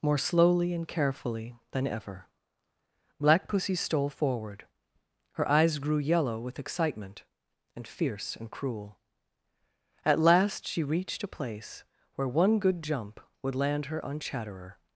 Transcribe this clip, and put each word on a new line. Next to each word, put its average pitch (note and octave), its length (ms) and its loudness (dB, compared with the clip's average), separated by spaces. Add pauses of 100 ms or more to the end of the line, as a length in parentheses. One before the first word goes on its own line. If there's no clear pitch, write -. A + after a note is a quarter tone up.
More D3 140 2
slowly F3 560 4
and E3+ 140 -4
carefully A#2+ 680 -2 (160)
than C3 140 0
ever, F#2+ 420 -6 (920)
Black D3+ 280 4
Pussy F#3+ 280 0
stole C#3+ 340 0
forward. A2 560 -4 (680)
Her - 140 -2
eyes D#3 300 4
grew D3 220 0
yellow C#3+ 400 0
with B2 180 -8
excitement, A#2+ 680 -4 (520)
and A#2+ 120 -10
fierce - 480 -4
and A2+ 140 -10
cruel. G#2+ 480 -8 (1040)
At D3+ 140 4
last F3 500 4
she - 140 -4
reached D#3+ 420 -4
a - 40 -6
place - 560 -10 (320)
where C3+ 120 -2
one F3 300 4
good F#3 240 2
jump C3 380 -4 (240)
would C3 100 -2
land C#3+ 340 0
her D#3 160 -6
on C#3+ 160 -6
Chatterer. G2 600 -8 (160)